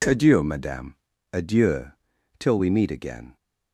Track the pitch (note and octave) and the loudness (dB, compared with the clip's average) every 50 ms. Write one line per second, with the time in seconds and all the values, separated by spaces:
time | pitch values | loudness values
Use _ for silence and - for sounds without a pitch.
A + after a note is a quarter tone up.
0 | - - C3+ A#2 D3 D3+ C3+ F2 D2 D2+ D2+ C#2+ C2+ C#2+ C2+ B1+ C2 C2+ - _ | 0 0 0 4 6 6 6 6 2 0 -4 -6 -6 -8 -10 -10 -12 -16 -18 _
1 | _ _ _ _ _ _ - F2+ E2 E2 G#2+ A#2 A#2 F#2 D2 C2 B1 C#2 _ _ | _ _ _ _ _ _ -8 -8 -6 0 2 2 2 2 0 -2 -6 -14 _ _
2 | _ _ _ _ _ _ _ _ - C#3 A#2 G2+ F#2 F2+ G2 A2 G#2 - D2+ B1 | _ _ _ _ _ _ _ _ -2 0 0 2 0 2 2 2 0 0 -4 -10
3 | - C#2+ A#1+ A1+ A#1 B1 B1+ _ _ _ _ _ _ _ | -10 -12 -12 -14 -18 -20 _ _ _ _ _ _ _ _